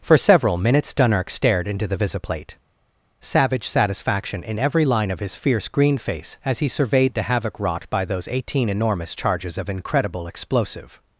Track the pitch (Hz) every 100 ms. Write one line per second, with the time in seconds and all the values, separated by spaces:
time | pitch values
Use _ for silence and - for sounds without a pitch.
0 | - 160 - 175 117 87 104 139 - -
1 | 120 101 - - 127 92 92 98 101 95
2 | 101 95 - 82 - - _ _ _ _
3 | _ _ - 156 135 131 - 139 104 98
4 | - 101 - 98 98 107 135 160 151 113
5 | 104 90 101 - 143 117 - - 143 139
6 | - 80 - - 135 127 143 - 123 131
7 | 131 117 90 123 107 - 98 85 - 101
8 | 92 92 - 127 - 139 113 101 113 95
9 | 82 - 110 90 90 92 92 95 - 143
10 | 101 90 85 - - 127 107 - 76 -
11 | _